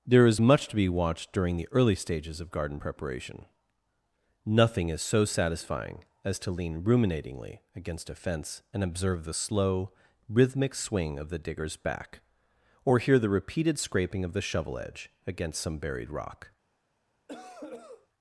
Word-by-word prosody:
There 125 0 +9
is 115 -1 +6
much 135 +6 +7
to 110 - -8
be 100 -2 +4
watched 85 -2 -1
during 90 -3 0
the 85 - -5
early 120 -6 +5
stages 80 -2 -5
of 85 0 -12
garden 75 -1 -4
preparation. 65 -3 -8 1.0
Nothing 110 -5 +4
is 80 - -4
so 105 -2 +3
satisfying 85 -5 -3 0.2
as 95 -1 -2
to 95 - -5
lean 85 -2 -5
ruminatingly 85 - +1
against 85 -3 -9
a - - -12
fence - - -6
and 100 - -2
observe 90 -1 -2
the 80 0 -8
slow, 95 0 0 0.3
rhythmic 130 +3 +3
swing 80 -9 -2
of 75 +2 -9
the 85 -2 -6
digger's 80 0 -7
back - - -7 0.6
or 125 -2 +6
hear 135 +3 +6
the 110 -4 +1
repeated 145 - 0
scraping 90 -1 -1
of 85 - -8
the - - -1
shovel - - -3
edge - - -11
against 85 -4 -5
some 80 -3 -4
buried - - -6
rock. - - -10
95 Hz, 155 wpm, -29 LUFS, 80-110 Hz, 1.0 s, There